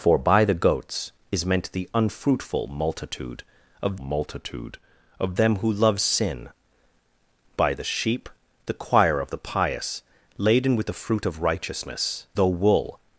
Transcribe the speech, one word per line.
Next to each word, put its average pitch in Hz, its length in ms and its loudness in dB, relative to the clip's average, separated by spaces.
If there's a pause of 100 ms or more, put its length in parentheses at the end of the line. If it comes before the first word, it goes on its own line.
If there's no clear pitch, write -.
For 85 160 6
by 92 280 4
the 101 100 2
goats 82 560 -2 (200)
is 87 140 -2
meant 92 280 0
the 92 200 -6
unfruitful 113 760 0
multitude 71 760 -6 (400)
of 101 160 -4
multitude 67 800 -6 (420)
of 92 180 -2
them 110 220 4
who 110 120 0
love 104 300 2
sin, 67 480 -2 (1040)
by 73 200 2
the 69 100 -8
sheep, - 440 -2 (360)
the 123 80 -6
choir 85 480 4
of 67 100 -6
the 71 60 -6
pious, - 680 -4 (340)
laden 123 380 4
with 107 140 0
the 92 80 -6
fruit - 320 -2
of 80 160 -4
righteousness, - 880 -4
though 95 160 4
wool. 90 500 2 (200)